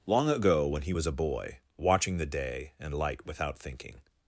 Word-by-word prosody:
Long 140 +5 +4
ago 100 - +5
when 75 +1 -2
he 90 +5 -3
was 85 -2 0
a - - -1
boy 80 +3 -3 0.2
watching 95 -1 +3
the 80 - -1
day 70 - -5
and 75 -2 -8
light 75 -1 -3
without - - -5
thinking. 65 -3 -12
80 Hz, 195 wpm, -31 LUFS, 75-95 Hz, 0.2 s, ago